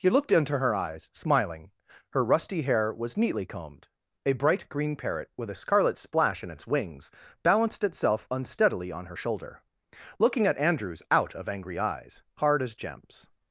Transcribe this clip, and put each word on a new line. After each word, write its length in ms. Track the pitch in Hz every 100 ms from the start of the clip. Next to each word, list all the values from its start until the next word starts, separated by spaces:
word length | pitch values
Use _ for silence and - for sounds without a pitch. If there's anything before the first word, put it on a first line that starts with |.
He 80 | 185
looked 220 | 240 -
into 260 | 180 143 143
her 160 | 131
eyes, 380 | 104 85 80 -
smiling. 560 | - 156 139 95 80 90 _ _ - _
Her 120 | 135
rusty 380 | 117 156 - 180
hair 280 | 135 117 107
was 260 | 107 120 202
neatly 280 | 226 113
combed. 420 | 92 92 78 71 _ _ _ _
A 80 | 139
bright 340 | 127 143 190 -
green 280 | 143 151
parrot 340 | 151 117 80 - -
with 140 | 110
a 20 |
scarlet 460 | 98 - 202 156 -
splash 440 | - 160 135 92
in 100 | 92
its 140 | 78
wings, 460 | - 139 92 73 - - - _
balanced 400 | 165 208 226 -
itself 420 | 202 - 123 107 -
unsteadily 640 | 131 131 - 214 101 90
on 140 | 82 90
her 100 |
shoulder, 480 | 90 - 101 82 - _ _ _ - - -
looking 260 | 226 233
at 100 | 202 -
Andrews 420 | 156 151 98 82 -
out 240 | 156 90
of 160 | 82 87
angry 300 | 101 90 87
eyes, 420 | 104 71 58 - _ -
hard 240 | 151 147
as 140 | 127
gems. 540 | - 90 62 _ - - _ _